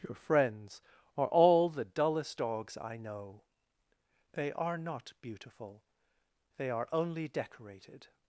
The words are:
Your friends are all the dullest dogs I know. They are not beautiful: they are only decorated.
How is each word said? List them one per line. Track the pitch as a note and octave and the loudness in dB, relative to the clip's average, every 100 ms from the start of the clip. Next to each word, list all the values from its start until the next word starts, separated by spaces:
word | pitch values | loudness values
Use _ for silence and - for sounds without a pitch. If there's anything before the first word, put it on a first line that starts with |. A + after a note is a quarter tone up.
| - | -10
Your | |
friends | - - D#3 B2+ G#2+ G#2 - _ - _ - | -12 2 4 4 0 -14 -18 _ -20 _ -2
are | C3+ | 2
all | E3+ F3 E3+ E3+ | 8 8 8 4
the | D3+ | 0
dullest | G#2 - D#3 D#3 C#3+ - | -4 2 2 2 -4 -4
dogs | A#2+ A2 A2 - | -2 -2 -6 -10
I | A2+ A2+ | -10 -8
know. | A2 G#2 G2+ G#2 _ _ _ _ _ _ _ _ _ | -8 -8 -10 -16 _ _ _ _ _ _ _ _ _
They | - C#3+ | -6 -6
are | - E3+ E3+ | -4 -4 -4
not | E3 C3+ - - | -6 -8 -12 -14
beautiful: | B2 G#2 A#2 _ G#2+ G#2 _ _ _ _ _ _ _ - | -12 -12 -16 _ -14 -14 _ _ _ _ _ _ _ -8
they | C3 | -4
are | A#2 A#2+ | -4 -2
only | D#3+ E3+ E3 D#3 | -2 -2 -4 -6
decorated. | D3 A#2 - G#2+ G2 - B2 - _ | -6 -8 -12 -18 -18 -20 -20 -20 _